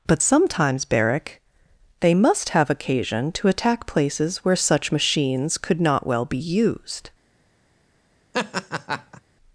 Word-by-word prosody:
But - - +3
sometimes, 160 - +3
Beric, 110 0 -1 0.6
they 170 -1 +4
must 295 - +3
have 155 -4 +2
occasion 130 - -2
to 200 -4 +1
attack 235 +5 0
places 155 +3 -1
where 185 0 +4
such 160 -4 +2
machines 145 -1 +1
could 180 -3 -2
not 140 -5 +1
well 120 -1 0
be 130 - -6
used." 185 - -3
155 Hz, 115 wpm, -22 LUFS, 135-185 Hz, 0.6 s, they